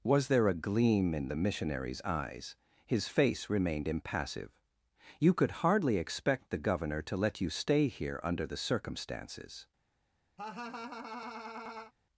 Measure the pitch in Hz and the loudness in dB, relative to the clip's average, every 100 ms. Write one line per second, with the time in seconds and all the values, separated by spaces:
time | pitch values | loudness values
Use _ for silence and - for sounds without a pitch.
0 | 110 143 131 131 107 82 87 104 117 104 | 4 4 6 6 6 2 0 4 6 6
1 | 90 80 67 76 98 - 80 67 64 65 | 4 2 0 0 0 0 -2 -2 -4 -6
2 | 98 80 65 62 - - _ _ _ 117 | -2 -2 -2 -10 -14 -16 _ _ _ -2
3 | - - 131 - - 101 90 76 76 80 | 2 4 4 2 -2 0 2 0 -2 -4
4 | - 85 71 - 52 _ _ _ _ _ | -2 -4 -4 -8 -10 _ _ _ _ _
5 | - - 160 - 120 - 170 208 147 98 | -20 2 4 4 0 2 2 4 2 0
6 | 80 - - 131 _ 87 104 90 78 76 | -2 -4 -2 -2 _ -2 0 0 0 -2
7 | - 92 104 - 87 - - 147 139 - | -2 0 0 0 -4 -4 0 2 2 -2
8 | 73 71 85 85 78 71 - 117 - - | -6 -4 -4 -2 -4 -6 -2 -2 -2 -10
9 | - 60 - - - - - _ _ _ | -8 -10 -10 -14 -14 -18 -20 _ _ _
10 | _ _ _ - 214 208 233 240 233 226 | _ _ _ -14 -12 -10 -10 -10 -10 -12
11 | 233 233 226 226 226 226 233 220 220 _ | -10 -10 -10 -10 -10 -10 -10 -12 -14 _
12 | _ | _